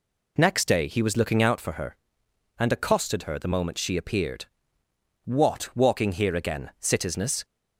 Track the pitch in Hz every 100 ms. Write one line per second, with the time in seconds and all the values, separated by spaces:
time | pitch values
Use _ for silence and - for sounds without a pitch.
0 | _ _ _ - 175 - - 90 76 117
1 | 110 113 110 110 113 120 - 82 67 -
2 | _ _ _ _ _ - 117 117 - 208
3 | - 98 - 73 92 90 85 - - 87
4 | - 107 76 64 - _ _ _ _ _
5 | _ _ - 127 151 - - 120 127 -
6 | 107 87 101 85 85 76 64 _ - -
7 | 92 85 113 - - _ _